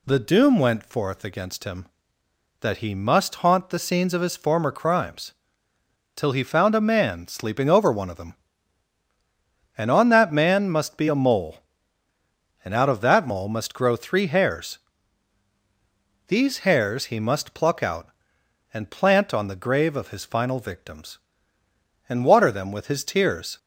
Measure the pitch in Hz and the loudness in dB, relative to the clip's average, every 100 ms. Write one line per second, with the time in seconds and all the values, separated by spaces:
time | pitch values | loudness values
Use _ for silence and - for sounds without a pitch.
0 | - 135 107 185 285 240 127 110 - 123 | 0 -2 2 4 6 6 4 0 -4 -4
1 | 98 92 104 98 92 - 104 92 87 _ | -4 -6 -10 -10 -10 -10 -10 -10 -14 _
2 | _ _ _ _ _ _ 117 98 110 98 | _ _ _ _ _ _ -4 -4 -4 -4
3 | 107 175 - - 175 185 180 170 - 180 | 2 2 0 0 2 2 0 -8 -2 -2
4 | 180 175 175 - 151 165 151 - 160 180 | -2 -2 -4 -4 -2 0 -2 -4 -2 -2
5 | 87 - - _ _ _ _ _ _ _ | -4 -12 -18 _ _ _ _ _ _ _
6 | _ - 147 131 127 160 202 220 214 220 | _ -4 -2 -2 -2 2 2 2 2 2
7 | 139 85 87 - 113 107 139 190 202 107 | 0 -4 -12 -8 -6 -2 4 4 4 0
8 | 92 87 82 - _ _ _ _ _ _ | -6 -10 -16 -18 _ _ _ _ _ _
9 | _ _ _ _ _ _ _ - 110 156 | _ _ _ _ _ _ _ -8 0 2
10 | 240 226 202 147 160 196 202 160 143 - | 6 6 4 2 2 2 0 -2 -4 -4
11 | 156 143 131 107 78 - _ _ _ _ | -2 2 2 2 -2 -14 _ _ _ _
12 | _ _ _ _ _ _ 90 110 139 113 | _ _ _ _ _ _ -4 0 0 2
13 | 120 208 139 98 101 113 - - 127 117 | 4 2 2 -6 -4 -6 -6 -2 0 0
14 | - 185 190 175 160 80 - - _ _ | -2 -2 0 0 0 -4 -12 -16 _ _
15 | _ _ _ _ _ _ _ _ _ _ | _ _ _ _ _ _ _ _ _ _
16 | _ _ _ 214 269 254 196 151 104 123 | _ _ _ 0 0 0 2 2 2 -4
17 | - 113 110 139 - - 160 170 101 85 | -6 -4 -2 -2 -4 -2 -2 0 -4 -6
18 | - _ _ _ _ _ _ 110 101 - | -12 _ _ _ _ _ _ -10 -10 0
19 | 190 196 202 113 101 95 117 135 160 143 | 4 4 2 -4 -4 -8 -2 0 0 -4
20 | 107 104 - 117 123 131 107 87 - 78 | -10 -14 -6 -4 -2 -4 -8 -12 -16 -18
21 | - - _ _ _ _ _ _ _ _ | -18 -20 _ _ _ _ _ _ _ _
22 | _ 123 131 220 175 101 95 101 - 143 | _ -2 4 6 6 0 -6 -8 -6 -6
23 | - 196 185 87 - - | -2 0 0 -2 -10 -14